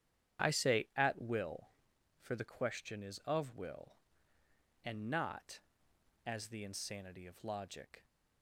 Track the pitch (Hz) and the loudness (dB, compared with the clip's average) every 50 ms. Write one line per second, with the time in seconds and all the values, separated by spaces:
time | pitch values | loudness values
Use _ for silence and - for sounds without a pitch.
0 | _ _ _ _ _ _ _ - - 156 160 - - 139 117 110 - _ _ 139 | _ _ _ _ _ _ _ 4 4 4 4 6 6 6 6 6 4 _ _ 4
1 | 135 135 - - - 113 117 110 92 78 78 - - - _ _ _ _ _ _ | 4 4 4 0 0 2 2 2 2 0 -4 -8 -12 -16 _ _ _ _ _ _
2 | _ _ _ _ - - 127 110 113 - - - 127 113 - - - - 110 104 | _ _ _ _ -4 -4 -2 -2 -2 -6 0 0 0 0 0 -2 -6 -6 -6 -6
3 | 101 98 98 - - - 151 160 151 127 117 107 92 80 - - - - - _ | -6 -6 -8 -6 0 2 2 2 2 0 -6 -6 -6 -6 -6 -8 -12 -16 -18 _
4 | _ _ _ _ _ _ _ _ _ _ _ _ _ _ _ _ - 117 110 107 | _ _ _ _ _ _ _ _ _ _ _ _ _ _ _ _ -6 -6 -4 -4
5 | 107 113 151 165 147 95 - - - - - - _ _ _ _ _ _ _ _ | -2 0 0 0 0 -2 -4 -8 -10 -14 -16 -16 _ _ _ _ _ _ _ _
6 | _ _ _ _ _ 127 113 110 104 107 113 107 104 98 95 - - - 104 101 | _ _ _ _ _ -4 -4 -4 -4 -6 -6 -6 -6 -6 -6 -6 -6 -6 -6 -8
7 | 95 92 92 95 90 90 87 - - 110 104 101 98 95 - 73 - _ - - | -8 -10 -12 -12 -12 -14 -14 -8 -4 -4 -2 -2 -4 -6 -8 -12 -12 _ -18 -20
8 | _ _ _ _ _ _ _ _ | _ _ _ _ _ _ _ _